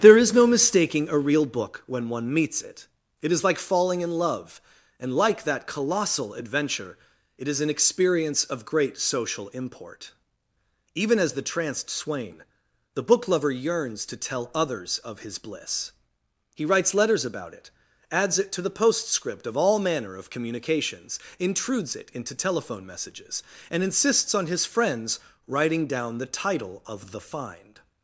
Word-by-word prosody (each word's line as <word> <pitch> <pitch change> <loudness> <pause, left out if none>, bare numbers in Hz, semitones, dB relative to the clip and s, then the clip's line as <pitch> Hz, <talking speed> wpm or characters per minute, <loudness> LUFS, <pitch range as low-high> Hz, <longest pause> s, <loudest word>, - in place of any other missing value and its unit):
There 215 +1 +14
is 230 -1 +6
no 240 0 +8
mistaking 190 -10 +6
a 150 - +2
real 145 +2 +3
book 125 - -7
when 125 -2 -6
one 120 +2 -5
meets 160 - +1
it. 485 0 -18 0.3
It 155 - -2
is 175 0 +3
like 190 -3 +3
falling 180 -1 +1
in 170 - -3
love, 170 0 -3 0.4
and 125 0 -6
like 215 +5 +2
that 145 -4 -3
colossal 150 - -2
adventure 135 +4 -4 0.4
it 130 - -10
is 145 0 0
an 150 - 0
experience 165 -1 +4
of 125 -6 -8
great 150 -4 -1
social 105 -3 0
import. 125 +1 -13 0.8
Even 220 +6 +2
as 165 -7 +1
the 135 +1 -6
tranced 155 -6 -3
swain, 120 - -4 0.5
the - - -4
book 240 +1 +4
lover 155 -5 +1
yearns 130 -5 -4
to - - -9
tell 125 -2 -5
others 125 - -1
of - - -14
his - - -8
bliss. - - -6 0.6
He 155 - -5
writes 190 +2 +4
letters 215 +2 +4
about - - -9
it, - - -21 0.4
adds 190 0 +2
it 195 0 -2
to 180 - -2
the 195 - -3
postscript 225 +3 +1
of - - -6
all 210 +3 +4
manner 150 - -3
of 95 -1 -14
communications, 120 +6 -4 0.2
intrudes 195 - -1
it - - -14
into 120 -1 -8
telephone 140 - -4
messages, 90 -2 -8 0.3
and 170 +2 -1
insists 225 +7 +5
on 200 -4 0
his 175 +1 +2
friends 115 - 0 0.3
writing 155 +3 0
down 120 -4 -5
the 130 0 -8
title - - -4
of - - -13
the - - -10
find. - - -13
155 Hz, 165 wpm, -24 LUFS, 130-190 Hz, 0.8 s, There